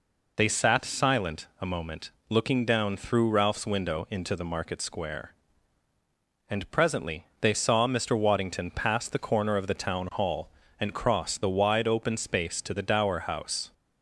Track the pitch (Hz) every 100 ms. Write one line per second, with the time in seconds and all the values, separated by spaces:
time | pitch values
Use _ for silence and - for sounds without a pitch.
0 | _ _ _ - 107 - 117 123 - -
1 | 135 131 90 78 - _ 92 87 82 80
2 | - _ _ 110 - 127 117 113 104 98
3 | - 120 113 107 104 104 110 101 85 80
4 | 95 101 87 87 87 82 85 - - -
5 | 80 73 - _ _ _ _ _ _ _
6 | _ _ _ _ _ 101 - - 165 127
7 | 82 78 - _ 110 104 - 113 120 127
8 | - 117 104 98 92 - 87 - 113 113
9 | - - - 110 107 101 95 98 - 92
10 | 107 - 95 76 - _ _ _ 104 -
11 | 123 104 80 - 101 95 101 110 110 113
12 | - 110 - 98 82 - - 92 95 107
13 | 104 85 - 80 - - - _ _ _